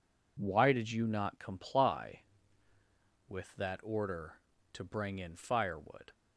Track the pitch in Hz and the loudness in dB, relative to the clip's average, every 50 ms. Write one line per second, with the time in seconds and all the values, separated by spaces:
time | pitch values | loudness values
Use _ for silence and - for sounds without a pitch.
0 | _ _ _ _ _ _ _ - 98 98 92 107 127 139 135 120 113 110 113 113 | _ _ _ _ _ _ _ -4 -2 2 6 6 8 8 6 4 0 0 0 0
1 | 113 110 110 104 101 95 - _ - - 95 90 - - - 135 131 117 85 65 | 2 2 2 0 0 -2 -4 _ -10 -10 -10 -10 -10 0 4 6 6 6 4 0
2 | 55 52 - - _ _ _ _ _ _ _ _ _ _ _ _ _ _ _ _ | -6 -10 -14 -16 _ _ _ _ _ _ _ _ _ _ _ _ _ _ _ _
3 | _ _ _ _ _ - 104 92 87 - - - 98 92 95 - - 107 110 107 | _ _ _ _ _ -10 -8 -8 -8 -10 -6 -4 -4 -4 -4 -6 -6 -4 -2 -2
4 | 104 95 90 82 78 76 - - _ _ _ _ _ _ - - 101 90 - 107 | -2 -2 -4 -6 -6 -10 -14 -20 _ _ _ _ _ _ -12 -12 -10 -6 -4 -4
5 | 101 101 98 95 90 85 82 - - - 123 117 107 92 80 76 73 - - - | -2 -2 -4 -6 -8 -8 -10 -14 -2 0 2 2 2 0 -2 -6 -10 -14 -16 -16
6 | - - - _ _ _ _ | -18 -20 -20 _ _ _ _